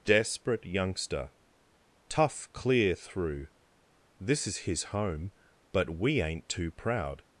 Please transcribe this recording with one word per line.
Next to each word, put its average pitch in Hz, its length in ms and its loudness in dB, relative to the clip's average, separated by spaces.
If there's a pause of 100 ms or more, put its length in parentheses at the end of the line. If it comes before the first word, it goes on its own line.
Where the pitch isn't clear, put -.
Desperate 110 600 4
youngster, 90 640 -2 (760)
tough - 440 0
clear 113 420 4
through! 76 520 -6 (720)
This 120 280 -2
is 101 120 -4
his - 260 -4
home, 98 460 -4 (400)
but 95 180 0
we 110 320 0
ain't 80 280 -4
too 85 220 -4
proud. 95 520 -4 (160)